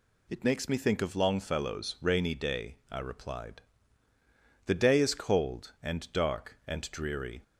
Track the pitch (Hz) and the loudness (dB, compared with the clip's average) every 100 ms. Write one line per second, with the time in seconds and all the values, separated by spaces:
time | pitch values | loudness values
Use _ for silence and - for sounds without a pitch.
0 | _ _ _ 196 123 131 - 131 123 110 | _ _ _ -2 0 0 0 2 2 2
1 | 90 92 95 98 - 78 67 50 - - | 0 2 2 2 0 -2 -2 -6 -10 -2
2 | 85 90 87 71 73 64 55 - _ 65 | 2 2 2 -2 -2 -4 -6 -16 _ -8
3 | 64 60 - 64 57 53 _ _ _ _ | -8 -10 -10 -10 -10 -16 _ _ _ _
4 | _ _ _ _ _ _ - 90 123 139 | _ _ _ _ _ _ -2 4 6 6
5 | 139 - - 95 69 62 - _ - 82 | 4 0 2 2 2 -6 -14 _ -6 -6
6 | - 90 80 58 - - - 78 - - | -4 0 0 0 -8 -18 -8 -6 -6 -6
7 | 76 71 64 60 _ | -4 -4 -6 -12 _